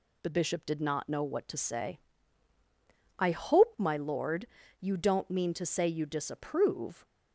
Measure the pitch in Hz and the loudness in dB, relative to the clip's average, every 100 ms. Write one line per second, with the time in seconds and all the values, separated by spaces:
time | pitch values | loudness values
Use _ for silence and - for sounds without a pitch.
0 | _ _ 170 160 160 170 - 147 151 143 | _ _ -2 0 0 -2 -4 -2 0 -2
1 | - 147 147 127 - 143 - 117 120 165 | -2 -2 -2 -4 -6 -8 -4 -4 -4 -8
2 | _ _ _ _ _ _ _ _ _ _ | _ _ _ _ _ _ _ _ _ _
3 | _ - 180 165 - 339 466 - 180 151 | _ -2 0 0 4 6 6 4 0 0
4 | 143 135 131 165 220 - - _ 185 190 | -2 -2 -2 -4 -6 -20 -20 _ -4 0
5 | 202 190 - 185 175 165 170 - 175 160 | 2 2 0 -2 0 -2 -4 0 0 0
6 | 151 151 - - - 311 403 - 113 - | -4 -4 -6 -12 -6 2 2 2 -8 -10
7 | - _ _ | -20 _ _